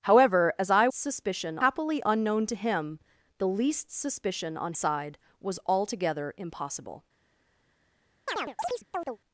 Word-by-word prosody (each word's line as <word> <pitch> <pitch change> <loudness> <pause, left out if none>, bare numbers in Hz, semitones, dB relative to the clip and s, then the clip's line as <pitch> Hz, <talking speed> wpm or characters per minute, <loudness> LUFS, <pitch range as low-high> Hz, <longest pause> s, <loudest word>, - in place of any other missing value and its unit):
However, 200 -6 +8
as 190 +1 -1
I 210 +4 +8
suspicion 195 - -4
happily 295 +3 +2
unknown 215 0 +2
to 235 - -2
him, 165 -9 -2 0.4
the 195 - +1
least 250 +11 0
suspicion 190 - -4
on 170 0 -5
side 145 -1 -2 0.2
was 190 -4 -4
altogether 180 -7 0
impossible. 165 -7 -8
195 Hz, 105 wpm, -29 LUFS, 165-225 Hz, 0.4 s, However